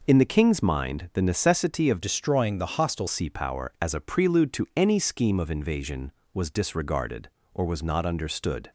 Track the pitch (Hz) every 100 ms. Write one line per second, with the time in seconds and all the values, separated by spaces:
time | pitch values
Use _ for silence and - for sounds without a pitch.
0 | - 135 131 - 226 202 95 73 65 71
1 | 90 - 92 87 165 175 170 - 156 95
2 | 98 - - 139 110 98 87 - 156 -
3 | 95 - 80 - 69 65 64 _ 85 76
4 | - - 185 170 143 - - - 196 208
5 | - - 117 95 80 78 73 73 71 67
6 | 67 _ _ 92 82 - 101 82 76 73
7 | 60 58 - _ _ - 87 82 80 78
8 | 87 85 78 - - 62 -